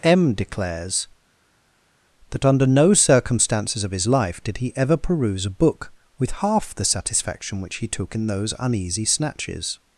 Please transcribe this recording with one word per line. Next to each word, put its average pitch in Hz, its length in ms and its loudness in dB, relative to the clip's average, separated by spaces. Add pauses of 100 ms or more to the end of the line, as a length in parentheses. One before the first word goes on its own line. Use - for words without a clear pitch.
M. 165 300 6
declares, 90 720 -4 (1200)
that - 160 -2
under 135 200 4
no 143 280 6
circumstances 113 880 2
of 95 80 -4
his 95 140 -2
life 113 380 0
did 110 140 -6
he 123 180 -6
ever 135 200 2
peruse 110 500 -2
a 101 40 -2
book - 420 0 (260)
with 131 140 -2
half 208 420 -2
the 202 100 -6
satisfaction - 760 -4
which 90 160 -8
he 113 120 -6
took - 280 -6
in 110 120 -2
those 104 320 -4
uneasy 110 460 -4
snatches. - 760 -6 (200)